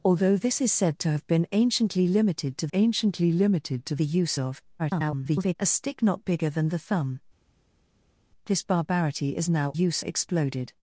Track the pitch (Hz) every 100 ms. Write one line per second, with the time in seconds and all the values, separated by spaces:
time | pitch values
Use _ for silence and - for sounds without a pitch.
0 | 190 175 190 196 247 - 254 - 180 151
1 | 160 151 - 165 170 202 240 - 220 185
2 | 180 202 214 160 139 131 151 190 226 220
3 | 214 170 170 170 202 180 - 127 - 143
4 | 151 175 170 - 131 135 - - 156 170
5 | 151 139 131 156 175 - 196 - 277 269
6 | 214 - - 170 156 156 156 165 - 190
7 | 135 131 - _ _ _ _ _ _ _
8 | _ _ _ - - 196 - 180 160 180
9 | 160 - 139 - 170 160 143 147 180 -
10 | - - - 170 143 131 123 _ _